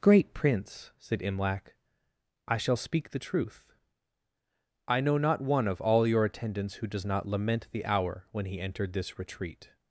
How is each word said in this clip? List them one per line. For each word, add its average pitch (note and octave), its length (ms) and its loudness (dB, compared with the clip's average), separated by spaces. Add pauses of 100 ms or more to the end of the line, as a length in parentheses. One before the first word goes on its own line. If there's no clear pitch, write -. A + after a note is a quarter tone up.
"Great G3+ 320 8
Prince," - 640 -2
said - 240 -4
Imlac, G2 540 -2 (720)
"I A#2 100 0
shall B2+ 180 0
speak - 360 -4
the C3 80 -6
truth. - 520 -6 (1160)
I B2+ 120 2
know D3 200 2
not D3+ 220 2
one C3+ 260 2
of F#2+ 120 -2
all A2+ 280 4
your A2+ 180 4
attendants G2+ 500 -4
who - 120 -6
does G2+ 180 -6
not G2 220 -2
lament G#2 440 -2
the G#2+ 140 -6
hour F#2+ 460 -2
when G#2 160 -4
he F#2 120 -8
entered F#2+ 340 -4
this - 260 -4
retreat. - 540 -10 (160)